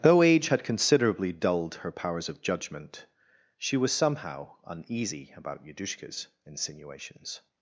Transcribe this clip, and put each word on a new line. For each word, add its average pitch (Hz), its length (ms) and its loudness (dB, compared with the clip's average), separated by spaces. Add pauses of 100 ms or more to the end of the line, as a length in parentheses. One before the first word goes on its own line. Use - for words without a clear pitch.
Though 170 220 8
age 165 240 6
had 135 160 2
considerably 110 680 4
dulled 85 440 0
her - 160 -8
powers 85 360 -6
of 78 140 -12
judgment, 78 640 -6 (500)
she - 220 -4
was 127 160 2
somehow 87 600 -2 (120)
uneasy 85 720 -8
about 73 280 -12
Yudushka's - 640 -12 (180)
insinuations. 73 960 -14 (220)